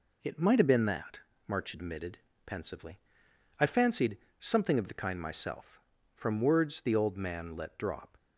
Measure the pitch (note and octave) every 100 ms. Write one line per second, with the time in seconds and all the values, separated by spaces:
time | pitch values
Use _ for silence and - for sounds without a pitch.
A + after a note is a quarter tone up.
0 | _ _ C#3+ - F3+ B3 C#3+ B2 G#2+ E2+
1 | - - _ _ - G2 - F2+ F2 D#2
2 | E2+ G2+ _ _ - F#2+ - E2 E2 F#2+
3 | _ _ _ _ _ - D3 - A#3+ -
4 | A#2+ - _ _ - A3+ F#3+ C3+ F#2+ -
5 | G2 F2+ D#2+ - - - - - _ _
6 | _ _ A#2 A2 B2 E3 D3+ - - A2
7 | G#2+ F#2+ F#2+ E2+ E2+ E2 D#2+ - G#2 D2+
8 | - _ _